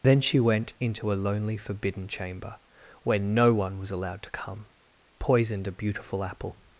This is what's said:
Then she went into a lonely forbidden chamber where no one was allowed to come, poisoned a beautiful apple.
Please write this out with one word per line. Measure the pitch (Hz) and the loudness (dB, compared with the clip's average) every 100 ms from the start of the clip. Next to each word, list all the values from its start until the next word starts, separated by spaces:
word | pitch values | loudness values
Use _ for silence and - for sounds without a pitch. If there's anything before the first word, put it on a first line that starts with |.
Then | 135 139 | 6 6
she | - 139 | 4 4
went | 113 107 113 - | 4 2 -2 -4
into | 120 107 107 | -4 -2 -2
a | 98 | 0
lonely | 101 104 107 110 | 0 -2 -2 -6
forbidden | - 104 98 95 90 | -6 -4 -4 -4 -10
chamber | - 92 92 - - _ _ - - | -8 -8 -8 -12 -14 _ _ -20 -6
where | 123 107 | 0 0
no | 101 113 120 | 2 6 6
one | 113 95 98 | 6 0 -4
was | 98 | -6
allowed | 92 92 92 | -4 -4 -8
to | - | -10
come, | - - 98 - _ _ _ _ _ | -10 -10 -12 -16 _ _ _ _ _
poisoned | - 123 113 101 95 | 2 2 2 -2 -6
a | |
beautiful | 90 104 101 - 98 | -4 -4 -4 -6 -6
apple. | 95 - 87 - _ | -6 -8 -10 -12 _